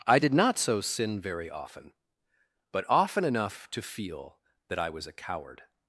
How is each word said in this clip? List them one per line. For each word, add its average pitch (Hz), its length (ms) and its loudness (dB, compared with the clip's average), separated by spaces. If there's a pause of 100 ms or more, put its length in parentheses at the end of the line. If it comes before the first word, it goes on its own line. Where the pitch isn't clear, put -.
I 123 100 8
did 143 160 4
not 208 240 4
so 107 240 0
sin 107 400 -4
very 85 280 -6
often, 73 440 -12 (760)
but 98 180 -2
often 185 340 4
enough 113 480 -2
to - 100 -6
feel 78 580 -10 (280)
that 90 100 -2
I 82 100 0
was 80 180 -8
a 78 60 -14
coward. 71 520 -8 (240)